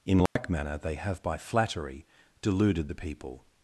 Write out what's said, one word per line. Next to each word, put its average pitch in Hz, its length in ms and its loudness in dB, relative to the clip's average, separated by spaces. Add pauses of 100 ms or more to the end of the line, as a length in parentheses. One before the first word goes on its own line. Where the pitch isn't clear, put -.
In 95 140 4
like - 340 4
manner 76 280 -2
they 78 180 -4
have 92 260 -6
by 82 160 -4
flattery 80 680 -2 (360)
deluded 95 480 2
the 76 80 -8
people. 67 520 -10 (180)